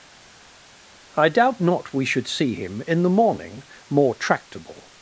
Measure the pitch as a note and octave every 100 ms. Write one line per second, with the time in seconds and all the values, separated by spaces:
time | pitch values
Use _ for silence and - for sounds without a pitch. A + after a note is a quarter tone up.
0 | - - - - - - - - - -
1 | - - D#3 F#3+ B3 B3 F3 F3 - C3+
2 | C3 C3 - - C#3+ G#2 F#2 G2+ C#3 E3
3 | F3+ F#3+ A3+ D3+ E2+ A2 - - - C#3+
4 | C#3 A2 - D#3+ - F#2 D#2+ - - -